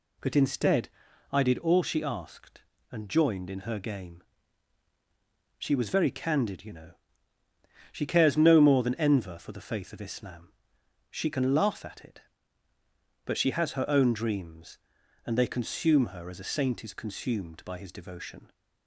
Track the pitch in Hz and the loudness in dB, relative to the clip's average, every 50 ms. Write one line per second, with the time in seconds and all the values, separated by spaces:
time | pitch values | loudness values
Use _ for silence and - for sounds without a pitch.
0 | _ _ _ _ - 131 - 147 135 135 - - - 190 165 123 110 - _ _ | _ _ _ _ -6 0 4 4 4 4 2 0 2 2 2 2 0 -4 _ _
1 | _ _ _ _ _ _ - 139 139 131 127 - - 165 175 185 160 - - 156 | _ _ _ _ _ _ 0 2 2 2 2 2 2 2 2 2 2 0 -2 -2
2 | 151 143 120 92 80 - - - - - _ - _ _ _ _ _ _ - 113 | -2 -2 -4 -4 -8 -12 -18 -20 -20 -20 _ -20 _ _ _ _ _ _ -10 -10
3 | 107 98 - 160 156 127 101 92 92 90 95 95 92 117 113 104 92 113 104 98 | -8 0 2 4 4 4 2 -2 -4 -6 -8 -8 -6 -6 -6 -4 -6 -6 -8 -8
4 | 92 87 85 82 _ _ _ _ _ _ _ _ _ _ _ _ _ _ _ _ | -10 -12 -14 -18 _ _ _ _ _ _ _ _ _ _ _ _ _ _ _ _
5 | _ _ _ _ _ _ _ _ _ _ _ _ - - 143 127 120 104 - 190 | _ _ _ _ _ _ _ _ _ _ _ _ -2 -2 0 0 0 0 2 2
6 | 180 139 - - - 165 156 143 123 101 95 - - 107 92 80 80 85 - _ | 2 0 -2 -4 -2 0 0 0 0 -2 -4 -8 -10 -14 -14 -14 -16 -18 -20 _
7 | _ _ _ _ _ _ _ _ _ _ _ _ _ _ _ - - - - - | _ _ _ _ _ _ _ _ _ _ _ _ _ _ _ -20 -20 -20 -6 -6
8 | 147 143 - 170 165 151 - 151 156 165 165 160 151 143 139 131 113 120 127 - | -6 2 4 4 4 4 4 6 6 8 8 10 8 8 8 6 4 0 0 0
9 | 160 147 147 131 - 95 85 85 - - 101 101 - - 117 104 90 - - 95 | 2 4 4 4 2 -2 -12 -12 -12 -12 -14 -14 -8 -6 -6 -6 -6 -8 -12 -12
10 | 101 87 - - - 95 87 85 87 _ _ _ _ _ _ _ _ _ _ _ | -10 -10 -10 -12 -12 -12 -14 -14 -20 _ _ _ _ _ _ _ _ _ _ _
11 | _ _ - - - 151 - 131 127 131 139 151 190 208 - - - 87 - - | _ _ -10 -4 -4 -2 -2 0 0 2 2 2 2 0 -2 -4 -14 -14 -16 -16
12 | - - _ - _ _ _ _ _ _ _ _ _ _ _ _ _ _ _ _ | -20 -20 _ -20 _ _ _ _ _ _ _ _ _ _ _ _ _ _ _ _
13 | _ _ _ _ _ - 117 - - 139 - 170 170 - - 139 127 - 143 143 | _ _ _ _ _ -6 -4 -2 -2 -2 0 0 -4 -2 -2 -4 -2 2 2 4
14 | 135 123 117 104 113 113 104 98 87 82 80 80 85 - - _ _ _ _ _ | 4 4 2 0 -2 -2 -2 -2 -6 -10 -14 -18 -18 -20 -20 _ _ _ _ _
15 | _ _ _ _ _ - 113 117 127 117 - 127 113 - - - - 165 156 143 | _ _ _ _ _ -2 0 0 0 0 0 -4 -4 -4 -6 0 2 4 4 4
16 | 123 92 95 90 85 90 92 87 92 - - - 139 131 120 - - 107 - - | 2 0 -4 -10 -12 -12 -12 -10 -8 -6 -4 -2 0 -2 -2 -4 -8 -14 -12 -10
17 | - 110 - - - 127 117 104 90 82 82 - - - 92 87 95 90 - 95 | -10 -8 -8 -6 -4 -2 -2 -2 -4 -6 -12 -12 -10 -10 -10 -10 -10 -12 -14 -14
18 | 87 95 90 87 - - - - - _ _ _ _ _ _ _ _ | -12 -12 -12 -10 -12 -14 -14 -16 -20 _ _ _ _ _ _ _ _